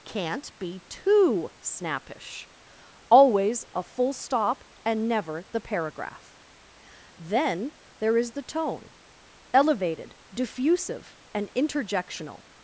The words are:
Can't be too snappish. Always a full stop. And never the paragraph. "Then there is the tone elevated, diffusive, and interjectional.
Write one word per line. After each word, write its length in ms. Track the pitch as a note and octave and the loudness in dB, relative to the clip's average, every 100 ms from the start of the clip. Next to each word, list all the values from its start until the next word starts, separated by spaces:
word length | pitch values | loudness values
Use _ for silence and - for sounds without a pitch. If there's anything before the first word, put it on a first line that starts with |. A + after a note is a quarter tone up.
Can't 540 | - G#3+ E3 F#3 - - | -10 -8 -6 -6 -10 -10
be 240 | F3 F#3 - | -10 -10 -14
too 600 | - F#4+ G#4 F4+ G3+ C3+ - | -6 4 6 6 2 -4 -10
snappish. 880 | - - E3+ C3+ - - - - - - - - - - - | -10 -8 -6 -6 -8 -16 -14 -16 -16 -20 -20 -20 -20 -20 6
Always 560 | B3 C#4 G3+ G3 A#3+ - | 8 10 6 2 -2 -6
a 100 | - | -8
full 320 | F3+ - B3+ | -6 -2 -2
stop. 500 | C4+ - B3 G#3+ C4+ - - A3+ | -2 -4 0 0 -2 -8 -6 -2
And 220 | A3 A3+ | 0 0
never 380 | A3 D#3+ D#3 - | 0 -2 -10 -6
the 80 | A3+ | -8
paragraph. 760 | - F#3+ D#3 - - - - - - - - - - - - - | -4 -4 -4 -6 -10 -12 -20 -20 -20 -20 -20 -20 -20 -20 -20 -18
"Then 560 | E3 G#3+ D4+ F3 C4 - - - | -2 0 0 -2 -6 -10 -20 -4
there 160 | A3 A#3 | 0 0
is 160 | A#3+ | 0
the 100 | C#4 | -8
tone 520 | - D#4+ D#4 D3 - - - - - - - | -8 -6 -4 -6 -14 -20 -20 -20 -20 -20 0
elevated, 640 | C4 D4 A#3+ F3 D#3+ B2 - - | 2 4 2 -2 -4 -10 -18 -12
diffusive, 840 | F#3+ B3+ - C4+ F4 - C#3+ - - - | -6 -6 -2 0 0 -2 -10 -12 -20 -8
and 180 | G#3 G3+ | -6 -4
interjectional. 920 | A#3+ D4 D4 G#3+ G3+ - - D3+ F#2+ - - | -2 -2 -2 -2 -4 -4 -12 -12 -14 -20 -20